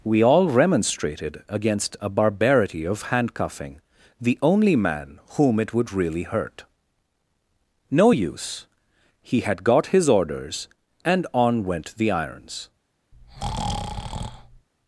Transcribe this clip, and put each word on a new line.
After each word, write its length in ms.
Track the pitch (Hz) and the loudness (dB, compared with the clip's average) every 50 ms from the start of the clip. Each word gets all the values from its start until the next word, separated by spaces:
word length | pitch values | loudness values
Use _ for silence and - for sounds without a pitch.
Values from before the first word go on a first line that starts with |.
| _ | _
We 200 | 110 110 107 113 | 2 4 6 6
all 260 | 120 143 175 190 170 | 6 6 6 4 4
remonstrated 920 | 120 120 151 190 180 117 95 - - - - 78 76 - 80 76 - - _ | 4 4 4 4 4 0 0 -2 -4 -4 -6 -8 -6 -6 -10 -10 -10 -10 _
against 480 | - 101 107 104 110 104 104 - - - - | -8 -6 -2 -2 -2 -2 -2 -4 -8 -8 -8
a 80 | 104 101 | -10 -4
barbarity 760 | 98 107 107 110 101 98 107 127 143 127 101 - - 82 80 | 0 2 2 2 2 2 2 4 4 2 2 0 -4 -6 -4
of 180 | 87 107 - - | -4 -6 -6 -4
handcuffing 800 | - 127 123 120 110 _ - 98 80 - - 73 69 69 - _ _ _ _ _ _ _ _ | -4 -2 -2 -2 -4 _ -6 -6 -6 -6 -12 -14 -14 -14 -20 _ _ _ _ _ _ _ _
the 200 | 117 120 123 - | -2 -2 0 2
only 340 | - 151 190 208 214 208 170 | 2 2 4 4 4 4 4
man 440 | 120 98 87 78 76 71 69 73 - _ _ | 2 2 0 -2 -4 -8 -14 -20 -20 _ _
whom 280 | - - 147 131 110 107 | 0 2 2 4 4 2
it 140 | 110 - - | 0 0 0
would 200 | 117 120 110 101 | -2 -2 0 -2
really 300 | 95 90 82 78 85 90 | -2 -2 0 -2 -4 -6
hurt. 400 | - 113 107 78 - _ - - _ _ _ _ _ _ _ _ _ _ _ _ _ _ _ _ _ _ _ _ _ _ _ _ _ | -4 -4 -4 -4 -6 _ -20 -20 _ _ _ _ _ _ _ _ _ _ _ _ _ _ _ _ _ _ _ _ _ _ _ _ _
No 180 | 127 151 202 240 | 2 4 6 6
use: 560 | 240 131 90 73 69 - - - - - - _ _ _ _ _ _ _ _ _ _ _ | 4 2 0 -4 -6 -10 -12 -12 -12 -14 -16 _ _ _ _ _ _ _ _ _ _ _
he 200 | _ - 131 117 | _ -2 -2 -2
had 200 | - 107 95 - | 0 -2 -4 0
got 260 | 95 117 120 147 165 - | 2 4 4 4 2 2
his 200 | - 190 175 143 | 0 2 4 4
orders, 600 | 113 98 85 76 71 65 67 76 - - - _ _ _ _ _ _ _ _ | 4 4 2 0 -6 -10 -10 -10 -12 -12 -12 _ _ _ _ _ _ _ _
and 220 | 165 180 185 165 - - | -2 -2 -2 -2 -2 0
on 300 | 127 120 120 120 117 101 | 2 2 2 2 0 -2
went 320 | 92 90 82 76 - - | -2 -4 -4 -6 -10 -6
the 140 | - 110 107 | -2 -2 0
irons. 600 | 95 82 78 65 62 65 - - - - - _ _ _ _ _ _ _ _ _ - - - - - - - 50 50 - 50 50 50 50 - - 50 50 50 50 50 50 - - - - - - - - _ _ _ _ _ | 0 -2 -4 -6 -10 -16 -18 -16 -16 -16 -16 _ _ _ _ _ _ _ _ _ -20 -20 -20 -20 -14 -10 -8 -8 -6 -6 -6 -4 -6 -6 -6 -8 -10 -10 -10 -10 -10 -10 -10 -10 -12 -16 -20 -20 -20 -20 _ _ _ _ _